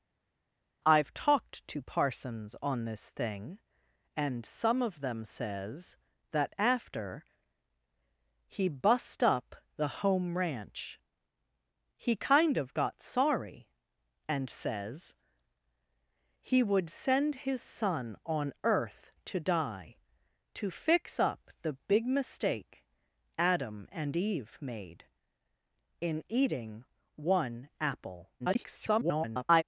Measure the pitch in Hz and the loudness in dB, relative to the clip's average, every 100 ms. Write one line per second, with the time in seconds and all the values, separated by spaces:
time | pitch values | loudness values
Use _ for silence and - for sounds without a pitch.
0 | _ _ _ _ _ _ _ _ 156 156 | _ _ _ _ _ _ _ _ 6 6
1 | 147 - - 285 - - - 151 - - | 6 0 4 4 2 -20 -8 -8 -4 0
2 | 139 - 127 113 107 - 143 127 113 110 | 0 0 -6 -6 -8 -4 -2 -2 -2 -6
3 | - - 113 101 113 202 _ _ _ _ | -10 -4 -4 -4 -8 -12 _ _ _ _
4 | _ - 147 123 113 - 226 247 240 151 | _ -4 -2 -4 -8 -2 0 2 0 -2
5 | 135 113 110 - 113 98 101 143 - - | -4 -4 -6 -6 -4 -4 -6 -8 -12 -14
6 | _ _ _ 151 143 - 220 254 - 120 | _ _ _ -2 -2 0 0 0 -2 -6
7 | 101 123 _ _ _ _ _ _ _ _ | -6 -8 _ _ _ _ _ _ _ _
8 | _ _ _ _ _ - 185 139 196 240 | _ _ _ _ _ -2 -2 2 4 4
9 | - - 226 127 _ - _ - 147 - | 0 2 2 2 _ -20 _ -4 -2 2
10 | 196 185 180 175 180 123 101 - - - | 2 2 0 -2 -2 -4 -8 -10 -12 -14
11 | _ _ _ _ _ _ _ _ _ _ | _ _ _ _ _ _ _ _ _ _
12 | - 226 - 285 330 190 127 - 131 - | -2 -2 4 6 6 2 -2 0 -2 -2
13 | - 247 294 220 104 87 - _ _ _ | -4 0 2 2 -2 -12 -20 _ _ _
14 | _ _ - 143 131 - 143 107 101 147 | _ _ -4 -2 -2 -4 -4 -2 -6 -8
15 | - - _ _ _ _ _ _ _ _ | -14 -18 _ _ _ _ _ _ _ _
16 | _ _ _ _ - 254 214 196 165 - | _ _ _ _ 2 2 4 2 0 -4
17 | - 262 302 294 269 262 - - 208 156 | 0 2 2 -2 -4 -4 -4 -2 0 0
18 | 120 104 - 156 143 - 233 185 113 - | -4 -8 -2 0 0 0 2 2 0 -8
19 | - _ - 185 156 170 135 98 87 - | -20 _ -6 -2 0 0 0 -4 -10 -18
20 | _ _ _ _ _ - 202 - - 339 | _ _ _ _ _ -6 -6 -2 2 2
21 | - - 180 - - - 156 139 - 208 | 2 0 0 0 -14 -6 -4 -4 2 2
22 | 233 269 254 - 196 113 - - _ _ | 4 0 -2 -2 -2 -2 -6 -20 _ _
23 | _ _ _ - 175 175 120 107 98 - | _ _ _ 0 2 2 -2 -8 -8 -4
24 | 147 165 208 185 113 - 135 113 90 85 | -2 0 0 -2 -6 -10 -8 -6 -10 -16
25 | - _ _ _ _ _ _ _ _ _ | -20 _ _ _ _ _ _ _ _ _
26 | 170 156 - 240 269 139 113 107 - _ | -2 -2 0 2 2 0 -4 -12 -16 _
27 | _ - 151 190 127 117 139 _ 151 123 | _ -6 2 2 2 -4 -12 _ -4 -4
28 | 98 90 90 _ 123 - - - - 220 | -10 -12 -16 _ 0 0 -2 -10 0 2
29 | 156 156 160 - 127 165 | 2 0 -2 -2 4 4